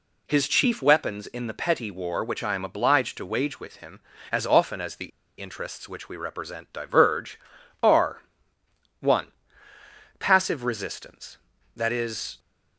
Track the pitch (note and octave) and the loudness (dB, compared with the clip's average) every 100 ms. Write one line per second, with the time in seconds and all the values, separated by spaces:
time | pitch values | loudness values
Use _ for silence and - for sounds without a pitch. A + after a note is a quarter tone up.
0 | _ _ _ D3 - - A#3+ A#3+ C#3 D3+ | _ _ _ 0 2 2 2 2 4 4
1 | A#2 G2+ G#2 A#2+ A#2+ A2 - E3 A2 F2+ | 2 -6 -8 -8 -8 -4 -2 -2 -2 -4
2 | F2 F2 A#2 A2+ A2+ F#2+ F#2 G2+ B2+ C#3+ | -2 -2 -2 -4 -4 -4 -4 0 4 4
3 | B2 - F#2 A2 C#3+ - E2+ - E2 F#2 | 2 -8 -4 -2 -2 -6 -14 -14 -18 -18
4 | _ - - A#2+ G#2+ C#3+ F3 F#2+ F2 - | _ -20 -6 -4 4 4 4 -6 -6 -8
5 | F2+ _ _ - G2 - E2+ - - F2+ | -14 _ _ -14 -12 -8 -10 -10 -12 -12
6 | - F2 E2 F2+ E2 E2+ E2 D2+ D2 E3 | -10 -8 -6 -8 -10 -12 -12 -12 2 4
7 | A2+ D#2 A2 - - - - _ A3+ C3+ | 6 2 -8 -16 -20 -20 -20 _ 6 6
8 | D#2+ - _ _ _ _ _ _ _ _ | 4 -4 _ _ _ _ _ _ _ _
9 | C3+ A2 D#2 _ _ _ - - - - | 2 2 2 _ _ _ -20 -20 -20 -20
10 | - _ - F#3+ F#3 D3 A#2+ G#2+ F#2+ - | -20 _ 4 4 4 -2 -2 -2 -6 -8
11 | - - - - _ _ _ - A2+ A#2+ | -14 -18 -18 -20 _ _ _ -4 -2 0
12 | A#2 G#2+ - - _ _ _ | -4 -6 -10 -12 _ _ _